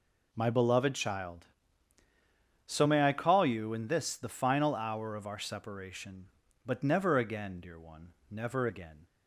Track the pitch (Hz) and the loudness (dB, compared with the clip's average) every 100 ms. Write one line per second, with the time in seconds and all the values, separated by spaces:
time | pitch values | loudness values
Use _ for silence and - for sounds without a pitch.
0 | _ _ _ - 117 120 120 123 139 127 | _ _ _ 0 2 4 6 6 4 -2
1 | 110 98 90 85 - _ _ _ _ _ | -4 -4 -8 -12 -20 _ _ _ _ _
2 | _ _ _ _ _ _ - - 147 151 | _ _ _ _ _ _ -10 2 4 6
3 | 143 135 165 196 156 113 110 113 110 160 | 4 4 4 6 6 0 -2 -4 -2 -2
4 | - - 120 - 127 143 151 113 110 110 | -2 -8 -10 -2 2 4 2 0 -4 -4
5 | 110 107 101 104 - 104 107 98 95 92 | -6 -8 -8 -8 -8 -8 -10 -12 -12 -12
6 | 98 95 90 _ _ _ - 131 139 175 | -14 -14 -18 _ _ _ -6 -2 2 2
7 | 190 139 113 107 101 90 87 82 82 78 | 4 2 0 -6 -6 -10 -12 -16 -18 -18
8 | 85 _ _ 107 117 131 120 95 82 76 | -20 _ _ -8 -4 -2 -2 -4 -16 -18
9 | 80 _ | -20 _